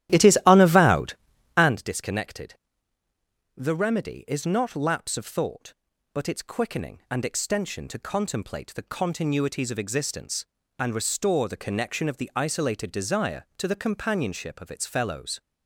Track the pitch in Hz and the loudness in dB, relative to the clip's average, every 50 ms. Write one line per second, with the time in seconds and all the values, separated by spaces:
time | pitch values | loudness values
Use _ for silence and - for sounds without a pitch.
0 | _ - - 165 - 208 - - - 185 185 190 190 170 160 190 170 127 90 71 | _ 4 4 8 8 8 8 8 8 10 10 10 10 10 8 8 8 8 6 4
1 | 64 - - _ _ _ _ _ _ _ _ 170 170 147 113 - - 107 - - | 2 -6 -10 _ _ _ _ _ _ _ _ 4 4 4 2 0 -4 -6 -8 -6
2 | - - 95 107 - - - - 76 - - _ _ _ _ _ _ _ _ _ | -6 -4 -4 -4 -6 -8 -12 -14 -14 -14 -16 _ _ _ _ _ _ _ _ _
3 | _ _ _ _ _ _ _ _ _ _ _ - 131 151 165 160 202 220 226 208 | _ _ _ _ _ _ _ _ _ _ _ -6 -2 -2 0 0 0 0 0 -2
4 | - - 62 65 - - 139 147 - 165 180 233 254 233 - 151 143 160 165 - | -4 -6 -12 -14 -8 -6 -6 -4 -2 0 0 0 -2 -2 -4 -4 -2 -2 -2 -2
5 | _ - - - - - - 185 147 92 - - _ - _ _ _ _ _ _ | _ -8 -8 -8 -8 -6 -4 -4 -4 -4 -6 -12 _ -20 _ _ _ _ _ _
6 | _ _ _ 143 - - 147 - - - - - 233 - - 123 85 60 50 - | _ _ _ -6 -4 -4 -8 -8 -10 -10 -4 -4 -4 -4 -4 -8 -8 -8 -12 -18
7 | _ _ 123 127 117 120 - - - - 208 208 196 - - - - 135 - 113 | _ _ -6 -4 -4 -4 -4 -6 -4 -2 -2 -2 -2 -6 -8 -12 -10 -10 -12 -12
8 | - - - 202 208 190 - 113 95 - - 76 - - - - - _ - - | -10 -4 -4 -4 -2 -2 -4 -6 -6 -8 -10 -12 -12 -10 -14 -14 -12 _ -6 -4
9 | 185 180 165 - 165 147 143 143 143 139 - - 131 117 120 104 101 98 113 143 | -4 -4 -2 -2 -2 0 0 0 0 -2 -2 -4 -4 -4 -4 -6 -6 -4 -4 -4
10 | - - - - - - - - - _ _ _ _ _ _ - 123 123 110 110 | -4 -4 -8 -10 -10 -8 -8 -8 -8 _ _ _ _ _ _ -6 -4 -4 -2 -4
11 | - - - - - 202 180 151 117 95 98 - - - 101 104 120 - - - | -4 -4 -4 -2 0 0 2 2 0 -2 -6 -8 -6 -4 -4 -4 -4 -4 -4 -4
12 | 165 151 127 - 127 - _ 123 143 156 - - 156 127 110 - - 87 - 101 | -4 -4 -4 -6 -10 -6 _ -4 -2 -2 -2 -2 -2 -2 -2 -4 -8 -6 -6 -6
13 | 95 101 180 214 196 107 78 - - _ _ - - 175 202 - - 226 208 - | -4 -2 -2 -2 -2 -4 -6 -8 -14 _ _ -8 -4 -4 -4 -4 -4 -4 -4 -4
14 | - 220 214 190 135 98 85 - - 82 - - 87 - - - - - - 127 | -4 -4 -2 -2 -2 -2 -4 -8 -10 -12 -12 -12 -14 -16 -10 -10 -10 -4 -2 -2
15 | 120 101 80 67 - - - - _ _ _ _ _ | -2 -2 -4 -8 -10 -12 -12 -12 _ _ _ _ _